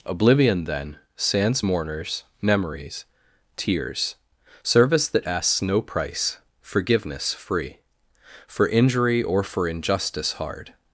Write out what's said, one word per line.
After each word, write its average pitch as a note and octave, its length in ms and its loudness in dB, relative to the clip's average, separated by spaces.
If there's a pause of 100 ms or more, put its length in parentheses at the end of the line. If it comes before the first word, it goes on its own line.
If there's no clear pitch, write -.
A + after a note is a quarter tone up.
Oblivion G#2+ 600 4
then, D2 320 -6 (180)
sans G#2 480 0
mourners, E2 640 -4 (160)
memories, G2+ 640 -2 (520)
tears! - 580 -2 (480)
Service C#3+ 460 4
that G2 200 0
asks F2 360 -2
no G2 180 2
price; - 580 -6 (220)
forgiveness F#2 720 -2
free - 460 -6 (680)
For - 220 0
injury A#2+ 540 4
or F#2+ 200 0
for F#2 240 -2
injustice - 680 -2
hard. - 420 -8 (180)